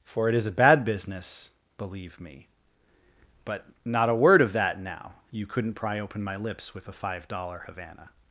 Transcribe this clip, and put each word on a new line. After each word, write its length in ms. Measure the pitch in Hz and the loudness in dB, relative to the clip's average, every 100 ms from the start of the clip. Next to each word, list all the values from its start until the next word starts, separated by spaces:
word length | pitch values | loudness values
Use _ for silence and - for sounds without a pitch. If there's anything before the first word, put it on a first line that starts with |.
For 220 | - - 113 | -6 0 2
it 60 | |
is 100 | 117 | 2
a 60 | 107 | 0
bad 340 | 95 131 156 | 6 8 8
business 640 | 113 101 - 95 - - - _ _ - | 4 -4 -6 -8 -6 -8 -10 _ _ -12
believe 420 | 101 95 90 - | -10 -10 -14 -14
me. 280 | 85 67 - _ _ _ _ _ _ _ _ _ | -16 -16 -20 _ _ _ _ _ _ _ _ _
But 200 | - 104 - _ | -8 -8 -10 _
not 240 | 120 117 117 | -4 2 2
a 60 | |
word 260 | 117 151 190 | 6 8 8
of 120 | 117 | 6
that 260 | 110 92 87 | 4 0 -2
now. 360 | 92 85 - - _ | -10 -12 -16 -20 _
You 160 | 110 101 | -10 -4
couldn't 260 | - 113 | -4 -4
pry 260 | 107 107 107 | -4 -6 -4
open 240 | 101 107 | -6 -8
my 120 | 101 | -8
lips 400 | 98 110 98 - | -6 -8 -8 -12
with 120 | 95 - | -14 -16
a 60 | |
five 340 | - 98 90 82 | -10 -8 -8 -10
dollar 360 | 98 90 90 | -10 -8 -10
Havana." 460 | - 87 85 73 76 _ _ | -14 -16 -16 -18 -20 _ _